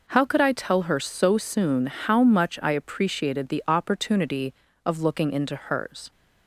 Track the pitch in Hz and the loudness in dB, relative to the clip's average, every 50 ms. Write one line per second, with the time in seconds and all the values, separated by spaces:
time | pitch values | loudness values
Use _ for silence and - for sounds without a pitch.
0 | _ _ - 247 277 254 - 302 285 277 254 - - - 185 185 175 170 156 139 | _ _ 2 2 2 4 2 2 2 2 0 -2 -2 0 0 0 2 0 -2 -2
1 | - - - - 190 180 208 220 - - - 214 190 151 135 127 127 135 - - | -2 -6 -2 2 2 2 2 2 -2 -2 -2 0 2 2 2 0 0 -2 -6 -6
2 | - - 214 233 254 247 220 180 170 170 - - - 151 147 147 _ - - - | 0 2 4 6 6 6 6 4 2 0 -4 -4 -2 -2 -2 -2 _ -8 -4 -2
3 | 196 190 - - 160 139 135 139 135 - 156 - - - 160 170 - - 202 - | -2 -2 -2 -2 -2 -2 -2 -4 -4 -4 -6 -4 0 0 0 0 0 -2 -4 -4
4 | - - 214 202 165 135 139 135 135 131 _ _ _ _ _ _ _ 175 170 160 | 0 0 0 0 0 -2 -2 -4 -6 -6 _ _ _ _ _ _ _ -4 -4 0
5 | 160 156 147 - 160 147 135 143 143 135 143 143 - - 147 127 - - - - | -2 -2 0 0 -2 -2 0 -2 -4 -4 -6 -10 -6 -4 -4 -4 -4 -10 -14 -18
6 | - - _ _ _ _ _ _ _ | -20 -20 _ _ _ _ _ _ _